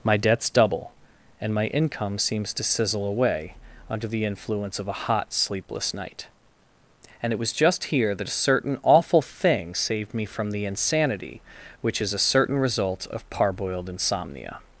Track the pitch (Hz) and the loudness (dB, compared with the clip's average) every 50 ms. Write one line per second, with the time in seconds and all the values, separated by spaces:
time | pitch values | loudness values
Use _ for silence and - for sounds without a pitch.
0 | - 113 107 104 104 107 117 - - - - 127 113 101 87 - - - - - | 4 2 2 4 6 4 4 4 2 2 6 6 6 6 4 -2 -6 -12 -18 -20
1 | - - - _ _ - - _ - 107 107 104 110 113 - 143 160 147 - - | -20 -20 -20 _ _ -20 -12 _ -4 -2 0 0 0 0 2 0 0 0 0 -2
2 | 107 101 101 101 - - 117 107 104 - - - 113 - - - 113 98 - 104 | -4 -2 -2 -2 -2 -2 -2 -2 -4 -4 -6 -6 -2 -2 0 0 0 0 0 -2
3 | 101 101 101 117 127 113 85 78 78 - - - - - - - - - 117 107 | -2 -2 0 2 2 2 2 0 -4 -8 -14 -16 -20 -20 -20 -20 -8 -6 -6 -4
4 | 113 104 113 110 107 107 101 - - - 110 101 101 98 - - 98 101 98 - | -4 -4 -2 -2 0 -2 -2 -6 -4 -4 -2 -2 -2 -4 -6 -6 -6 -6 -6 -6
5 | - - 113 107 - - - - - - 101 95 - - 107 104 - - - 98 | -2 0 0 0 0 -2 -2 -2 -2 -2 -2 -6 -6 -6 -6 -4 -4 -4 -4 -6
6 | 92 - - - - - _ _ _ - _ _ _ _ _ _ _ _ _ _ | -8 -10 -10 -14 -16 -18 _ _ _ -20 _ _ _ _ _ _ _ _ _ _
7 | - - - - - 117 117 107 117 110 - - 151 170 185 - - - 160 135 | -20 -20 -10 -6 -2 -2 0 0 -2 -4 2 4 4 4 4 2 -4 0 2 2
8 | 113 104 101 90 101 - - - - - 135 - - 143 139 - - - 139 165 | 2 2 0 -2 -4 -6 -4 -2 2 2 2 2 2 -2 -4 0 4 6 6 6
9 | - - - 160 139 - - - - 180 143 101 85 85 87 - - - 113 107 | 6 6 2 2 2 2 -8 0 2 2 2 2 -2 -6 -6 -4 -2 -2 -2 -4
10 | 107 - - 113 107 - - - 107 104 104 104 104 98 98 - - - 160 156 | -4 -4 -4 -4 -4 -4 -4 -4 -4 -2 -2 -4 -4 -4 -4 -2 -2 0 2 2
11 | 156 139 107 92 - 67 62 - - - - - - - - _ - 117 107 - | 2 2 0 -2 -6 -12 -12 -16 -18 -20 -20 -20 -20 -20 -14 _ -2 -2 0 0
12 | 107 95 101 95 - - - 135 131 - 139 139 135 127 110 - 101 95 92 - | -2 -2 0 0 0 4 4 4 4 4 2 2 2 2 2 0 0 0 -2 -4
13 | - - - 113 - - - - 110 98 92 90 101 92 92 90 90 90 90 87 | -8 -8 -8 -10 -10 -10 0 2 2 2 2 0 -4 -4 -4 -4 -4 -6 -6 -4
14 | - - 101 92 87 82 71 65 52 50 - - - - - - | -2 -2 -2 -2 -4 -8 -10 -12 -12 -12 -12 -14 -18 -20 -20 -20